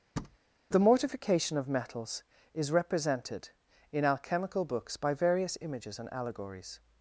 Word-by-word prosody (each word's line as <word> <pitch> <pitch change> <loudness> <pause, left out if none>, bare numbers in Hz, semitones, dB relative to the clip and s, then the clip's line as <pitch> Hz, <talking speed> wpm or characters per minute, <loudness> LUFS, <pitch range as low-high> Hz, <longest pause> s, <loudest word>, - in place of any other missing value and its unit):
The 190 - +7
mortification 230 - +4
of 140 -1 -3
metals 120 -4 -4 0.3
is 150 -2 -2
represented 165 -6 0 0.4
in 145 -1 +1
alchemical 175 +7 0
books 120 -8 -5
by 145 0 0
various 175 +4 +2
images 120 -10 -8
and 115 - -10
allegories. 100 - -8
145 Hz, 120 wpm, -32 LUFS, 125-175 Hz, 0.4 s, The